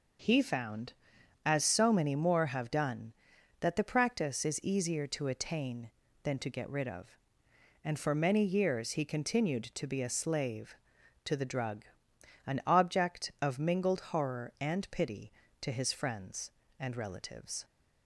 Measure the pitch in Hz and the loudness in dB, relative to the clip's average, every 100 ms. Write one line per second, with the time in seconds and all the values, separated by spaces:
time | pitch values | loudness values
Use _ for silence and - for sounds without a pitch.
0 | _ _ - 254 262 135 117 107 123 - | _ _ 4 4 4 -2 -4 -6 -8 -14
1 | _ _ - _ 151 156 - - 226 208 | _ _ -20 _ 2 4 4 4 6 6
2 | 151 139 170 170 156 131 120 151 143 110 | 4 2 4 4 2 -2 0 0 0 -2
3 | 113 - _ - _ _ 170 170 208 254 | -10 -16 _ -20 _ _ 0 0 2 2
4 | 247 - 151 - 156 143 - 196 165 156 | 2 0 -4 0 -2 -2 0 0 0 -2
5 | 143 - 143 127 - 160 131 120 117 _ | -4 -4 -4 -4 -4 -4 -4 -6 -12 _
6 | _ _ 147 135 139 127 117 139 127 90 | _ _ -2 -2 -4 -6 -6 -4 -4 -6
7 | - - _ _ _ _ - _ 156 151 | -12 -20 _ _ _ _ -20 _ -4 -2
8 | 156 147 170 214 208 196 190 120 117 - | 0 2 4 4 4 2 2 0 -2 -4
9 | 147 151 147 226 208 123 - - 139 135 | -2 -2 0 2 2 0 -4 -8 -4 -2
10 | 123 - 160 156 131 110 110 - _ _ | -2 -2 0 0 -2 -4 -12 -18 _ _
11 | - _ - 143 131 131 113 104 - _ | -20 _ -4 -2 0 -2 -2 -6 -12 _
12 | _ _ - - - 135 - 175 180 190 | _ _ -20 -14 -4 -2 4 4 6 2
13 | 180 - - - 143 127 160 180 185 185 | 0 -2 -12 -2 -2 0 0 2 2 0
14 | - 165 139 123 120 _ 143 180 190 - | -2 -2 0 -4 -8 _ -2 -2 -4 -2
15 | 147 101 107 _ _ _ - 123 127 - | -2 -2 -12 _ _ _ -6 -2 -2 -2
16 | 139 110 92 - - _ _ _ 131 120 | -4 -4 -10 -10 -12 _ _ _ -6 -4
17 | 107 92 - 117 - - - _ _ _ | -6 -8 -10 -14 -10 -10 -10 _ _ _